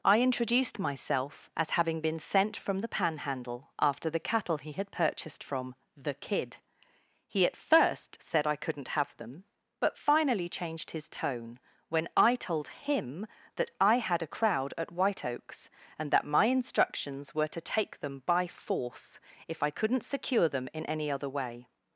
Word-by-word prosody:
I 210 +4 +7
introduced 245 -1 +3
myself 140 -4 -2
as 160 -1 0
having 165 -1 +2
been 160 0 0
sent 200 +5 +2
from 195 -1 -2
the 225 - -3
Panhandle 135 - -3
after 145 +3 +2
the 165 +1 -1
cattle 195 -5 0
he 150 +1 -10
had 195 +6 -4
purchased 165 -5 -2
from 130 -2 -5 0.2
the 140 0 -4
"Kid." 195 +8 -3 0.7
He 190 -4 +4
at - - 0
first 325 - +4
said 155 -2 +1
I 150 - +3
couldn't 145 -1 -4
have 145 -1 0
them, 140 +10 -11 0.4
but - - +1
finally 275 - +3
changed 165 -2 -5
his 155 -1 -6
tone, 120 -5 -4 0.3
when 165 +1 +1
I 240 +2 +8
told 165 -10 -3
him 215 - -3 0.3
that - - 0
I 220 +5 +6
had 175 -7 0
a 160 - -10
crowd 180 -12 +1
at 165 0 -4
White 190 +3 +1
Oaks, 120 -1 -6 0.3
and 155 -1 -3
that - - +4
my 150 +7 +5
instructions 185 - 0
were 155 0 +2
to 165 - -5
take 215 +5 -1
them 135 -2 -7
by 180 +1 +3
force 125 -6 -5 0.3
if 165 - -7
I 150 - +3
couldn't 220 - 0
secure 255 - +2
them 130 -2 -3
in 155 0 -5
any 155 -1 -1
other 140 0 -2
way. 125 -3 -5
160 Hz, 170 wpm, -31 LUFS, 140-200 Hz, 0.7 s, I